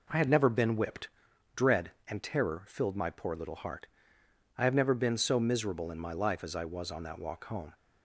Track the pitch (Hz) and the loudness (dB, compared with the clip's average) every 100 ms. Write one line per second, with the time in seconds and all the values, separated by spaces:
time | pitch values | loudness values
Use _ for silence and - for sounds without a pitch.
0 | - 156 139 151 139 117 113 110 110 - | -2 0 4 6 6 4 2 2 -2 -4
1 | - _ _ _ _ - 131 101 85 _ | -14 _ _ _ _ 2 4 4 0 _
2 | - 104 - 151 98 82 98 - 113 98 | -10 -8 -4 0 0 -2 -10 -4 -2 0
3 | 85 - 90 82 78 80 - - - _ | -4 -4 -6 -6 -8 -8 -8 -10 -14 _
4 | _ _ _ _ _ - 123 135 131 123 | _ _ _ _ _ 0 2 4 4 2
5 | 120 117 - 127 117 120 107 85 85 82 | 2 0 2 2 2 2 -2 -4 -6 -6
6 | 85 82 104 90 85 85 82 87 85 82 | -6 -2 0 0 -4 -6 -6 -6 -8 -8
7 | 82 82 82 82 - 107 76 - _ _ | -8 -8 -8 -8 -8 -8 -8 -16 _ _